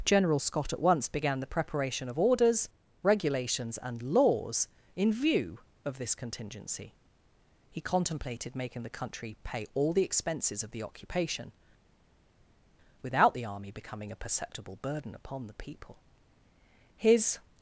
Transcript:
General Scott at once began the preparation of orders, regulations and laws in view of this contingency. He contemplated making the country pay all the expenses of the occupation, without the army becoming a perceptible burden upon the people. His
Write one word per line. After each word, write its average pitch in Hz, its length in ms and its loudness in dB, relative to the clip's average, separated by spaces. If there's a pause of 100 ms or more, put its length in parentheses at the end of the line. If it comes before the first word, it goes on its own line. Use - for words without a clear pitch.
General 185 340 6
Scott - 340 -2
at - 60 -6
once 160 280 4
began 139 320 -2
the 131 80 -6
preparation 135 600 -2
of 123 100 -2
orders, 233 500 4 (340)
regulations 135 800 2
and 120 220 -8
laws 165 640 4 (280)
in 208 180 2
view 214 460 0 (260)
of 135 120 -4
this 123 180 -4
contingency. 104 760 -10 (760)
He - 120 -8
contemplated 147 760 -2
making 127 280 -4
the 120 60 -8
country - 540 -8
pay 113 300 -6
all 147 200 2
the 185 120 4
expenses - 600 -4
of 107 80 -12
the 110 120 -6
occupation, - 680 -4 (1500)
without 131 300 4
the 120 120 -6
army 101 260 -6
becoming 104 400 -10
a 98 60 -8
perceptible - 600 -8
burden 147 360 -6
upon 131 340 -10
the - 60 -12
people. - 460 -14 (960)
His 220 440 4 (220)